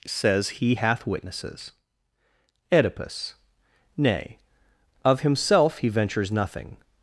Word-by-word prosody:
Says 100 Hz, 0 st, +1 dB
he 125 Hz, 0 st, 0 dB
hath 115 Hz, +3 st, 0 dB
witnesses? 90 Hz, -3 st, -8 dB, 1.0 s
Oedipus. -, -, +1 dB, 0.6 s
Nay, -, -, -1 dB, 0.7 s
of 130 Hz, 0 st, +4 dB
himself 150 Hz, +3 st, +4 dB
he 120 Hz, -, 0 dB
ventures 105 Hz, -2 st, -1 dB
nothing. 100 Hz, -5 st, -5 dB
115 Hz, 95 wpm, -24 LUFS, 100-135 Hz, 1.0 s, of